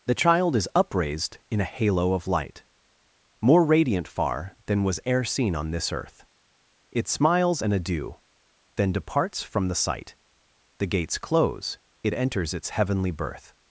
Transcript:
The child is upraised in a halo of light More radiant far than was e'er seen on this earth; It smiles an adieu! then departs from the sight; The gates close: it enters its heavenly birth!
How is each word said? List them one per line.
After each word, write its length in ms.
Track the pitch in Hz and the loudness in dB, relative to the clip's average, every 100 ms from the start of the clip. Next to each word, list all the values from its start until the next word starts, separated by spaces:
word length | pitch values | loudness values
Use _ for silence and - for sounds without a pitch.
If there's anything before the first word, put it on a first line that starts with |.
| - | 0
The 80 | |
child 400 | 117 170 170 180 | 2 4 4 4
is 120 | 123 90 | 2 2
upraised 640 | 175 - 95 76 78 - - _ | 0 2 0 -2 -4 -6 -10 _
in 100 | 107 | -2
a 100 | 95 | -2
halo 420 | - 107 90 92 | 0 2 2 2
of 140 | 92 95 | 0 0
light 360 | 87 71 - _ _ _ _ _ _ _ _ | -2 -2 -14 _ _ _ _ _ _ _ _
More 240 | 110 170 | 6 6
radiant 440 | 156 160 147 95 78 | 6 4 4 0 -2
far 480 | - 76 64 92 - | -2 -2 -2 -8 -12
than 180 | - 101 | -2 2
was 160 | 98 90 | 2 0
e'er 180 | - 127 | -2 -2
seen 320 | 120 - 113 | -2 -2 0
on 140 | 80 78 | 0 -2
this 240 | 82 - | -4 -4
earth; 320 | 69 - - - _ _ _ _ _ _ | -6 -8 -20 -20 _ _ _ _ _ _
It 160 | 120 110 | -4 -4
smiles 540 | - 151 175 180 170 | 0 2 2 0 0
an 140 | 104 | 0
adieu! 480 | 101 87 82 58 - _ _ _ _ _ - | 0 0 -4 -4 -12 _ _ _ _ _ -2
then 160 | 98 | 0
departs 500 | 90 - 143 185 - | 0 -2 -2 -2 -6
from 240 | - 104 92 | -6 -2 -2
the 80 | |
sight; 400 | 87 - 58 - - _ _ _ _ _ _ | -2 -2 -4 -10 -20 _ _ _ _ _ _
The 100 | 95 | -2
gates 300 | 92 82 - | 0 -2 -6
close: 640 | - 165 110 57 - - _ _ | -2 0 0 -2 -10 -12 _ _
it 100 | 107 | -4
enters 400 | 95 127 101 82 | -2 -2 -2 -4
its 160 | 87 - | -6 -6
heavenly 420 | - 98 98 92 | -2 0 2 0
birth! 440 | 78 73 - - _ _ | -2 -6 -8 -20 _ _